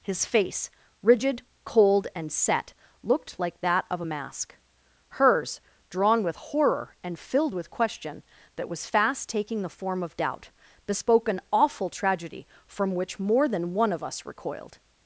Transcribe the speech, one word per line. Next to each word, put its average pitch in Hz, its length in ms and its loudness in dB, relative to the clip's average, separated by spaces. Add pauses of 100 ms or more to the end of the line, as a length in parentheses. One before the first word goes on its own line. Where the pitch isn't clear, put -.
His - 240 -4
face, - 440 0 (340)
rigid, 240 400 4 (200)
cold, 202 520 4
and 160 160 -6
set, - 420 -2 (300)
looked - 360 -2
like 175 220 -4
that 180 300 0
of 175 100 -4
a 170 40 -6
mask. 147 520 -8 (540)
Hers, 196 500 2 (300)
drawn 214 320 2
with 175 140 -2
horror 208 640 0
and 180 160 -6
filled 277 360 0
with 175 180 -6
question - 520 -4 (320)
that - 140 -8
was - 180 -8
fast 226 440 0
taking 208 340 -4
the 170 60 -6
form 185 340 -4
of 165 140 -8
doubt, 143 340 -6 (340)
bespoke 226 440 2
an 185 120 -2 (100)
awful 220 380 2
tragedy 180 580 -4 (200)
from 196 280 -2
which 180 240 -4
more 226 300 2
than 175 260 -2
one 208 180 0
of 160 100 -6
us - 220 -10
recoiled. - 540 -10 (260)